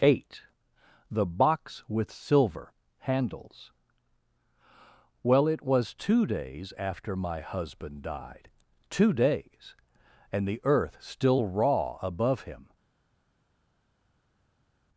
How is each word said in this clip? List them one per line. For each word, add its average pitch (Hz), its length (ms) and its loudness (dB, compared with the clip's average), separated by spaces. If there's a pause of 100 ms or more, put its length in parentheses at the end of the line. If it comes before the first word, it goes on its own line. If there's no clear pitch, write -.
Eight, - 380 2 (720)
THE 101 160 2
BOX 117 600 0
WITH 107 240 -2
SILVER 107 640 0 (260)
HANDLES - 720 -6 (1500)
Well, 131 240 4
it 160 160 -2
was 131 320 0
two 220 320 0
days 80 520 -6
after 95 400 -6
my 85 240 -4
husband 76 600 -8
died 71 480 -12 (400)
Two 214 220 2
days! - 640 -2 (560)
And 101 160 -2
the 104 160 -4
earth 123 380 0
still 131 420 0
raw 98 580 0
above 95 420 -2
him. - 260 -14 (2250)